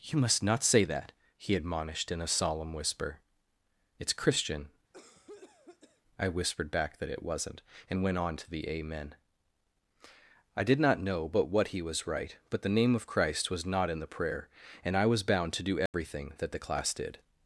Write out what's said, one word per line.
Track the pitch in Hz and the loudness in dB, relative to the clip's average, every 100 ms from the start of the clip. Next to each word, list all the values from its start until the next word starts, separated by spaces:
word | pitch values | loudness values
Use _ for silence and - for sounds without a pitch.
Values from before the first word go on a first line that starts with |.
"You | - 156 | 0 2
must | 120 - | 4 4
not | 101 117 | 4 2
say | - 120 | 6 6
that," | 90 71 - _ _ _ | 6 0 -6 _ _ _
he | - | 0
admonished | 95 82 82 78 76 - | 0 2 -2 -2 -6 -4
in | 85 | -4
a | 85 - | 0 2
solemn | 87 78 80 | 2 0 -4
whisper; | 78 76 - 76 73 _ _ _ _ _ _ _ _ | -4 -4 -2 -6 -6 _ _ _ _ _ _ _ _
"it's | - | -4
Christian." | - - 139 - 76 71 _ _ - - - - 415 - _ - - - _ _ - | 2 2 2 -2 -6 -8 _ _ -20 -20 -20 -20 -20 -20 _ -20 -20 -20 _ _ -4
I | 95 | -2
whispered | 87 87 - 76 | 0 -2 -2 -2
back | 85 78 - | 0 -2 -4
that | 76 | -8
it | 65 | -6
wasn't, | - 78 - 69 _ - - | -4 -4 -4 -10 _ -20 -4
and | 95 | 0
went | 95 90 | 2 2
on | 87 78 | 0 -4
to | - | -8
the | 82 78 | -6 -4
"Amen." | 80 78 78 73 - _ _ _ _ _ _ _ _ - - - - _ | -4 -4 -8 -8 -14 _ _ _ _ _ _ _ _ -20 -20 -20 -20 _
I | - | -2
did | 107 139 | 2 6
not | 147 92 | 6 4
know | 95 90 80 | 0 -2 2
but | 82 76 | 2 4
what | 101 98 | 2 2
he | 95 | -2
was | 82 80 | -4 -4
right, | - 80 - - _ | -4 -4 -4 -12 _
but | - | -2
the | 95 | 2
name | 107 120 | 4 4
of | 120 - | 2 0
Christ | - 87 90 - | 0 2 0 -4
was | 87 | -4
not | 87 95 90 | -2 0 0
in | 80 | -2
the | |
prayer, | 78 - 82 - - - - - | -6 -4 -2 -4 -8 -20 -20 -6
and | 92 | 0
I | 95 110 | 4 4
was | 117 | 4
bound | 95 95 85 | 2 2 2
to | - | -2
do | 92 92 | -2 0
everything | 95 87 80 73 71 76 | 0 -2 -4 -8 -8 -6
that | 80 | -6
the | 80 | -6
class | - 73 - | -4 -2 -2
did. | - - - _ _ | -4 -6 -8 _ _